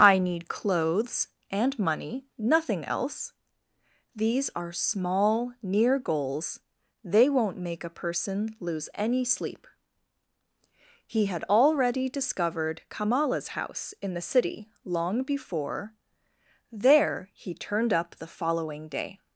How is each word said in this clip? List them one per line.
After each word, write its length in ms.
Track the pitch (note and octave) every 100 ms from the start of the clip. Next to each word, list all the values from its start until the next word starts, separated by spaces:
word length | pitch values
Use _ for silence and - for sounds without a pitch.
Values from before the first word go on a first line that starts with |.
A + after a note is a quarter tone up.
I 160 | G3+ F#3+
need 300 | F3+ F3 -
clothes 760 | - G3+ F3 D#3+ F3+ B3 - - _ _
and 260 | G3 C4 C4+
money, 480 | F3+ D3+ D3 B3+ -
nothing 480 | - A3 D#4+ D#4+ F3+
else; 480 | A#2+ A2+ C#4 - - _ _ _ _ _ _ _ _
these 340 | G#3+ A3 B3 C4+
are 160 | - E3+
small, 800 | F3 - G3+ F3+ F#3 G#3 A3+ B3 A#3+
near 380 | F#3 G3+ A#3+ C4+
goals, 600 | C4 D3+ C3+ C#3+ - - _ _ _ _
they 260 | E3+ G3+ C#4
won't 300 | C#4 G#3+ F3
make 240 | F3 E3+
a 60 | E3+
person 640 | - F3 E3+ - G3 A3 A3
lose 300 | F3 D#3+ D#3
any 280 | - A3 B3+
sleep." 440 | B3 - D#3+ - - _ _ _ _ _ _ _ _ _ _ _ _ _
He 220 | _ A3 G3
had 160 | F3+
already 680 | - G#3 C#4+ D#4 B3 B3 C4
discovered 720 | F#3 - - E3+ E3 D#3 D#3+ _
Kamala's 600 | - G#3 B3+ D4 E3 -
house 440 | - - - - -
in 140 | G3
the 60 | F3
city 460 | - C4 - - - _
long 380 | F#3 F3 E3+ A3+
before, 720 | C4 C#4 - E3 C#3 B2 G#3+ _ _ _ _ _ _ _ _
there 580 | A3 B3 D4 E3 D3 F#3
he 220 | - -
turned 400 | E3 - G#3 A#3
up 220 | F3 -
the 100 | -
following 640 | E3 - E3 E3 D#3+ D3+ D#3
day. 320 | C3 E2+ - _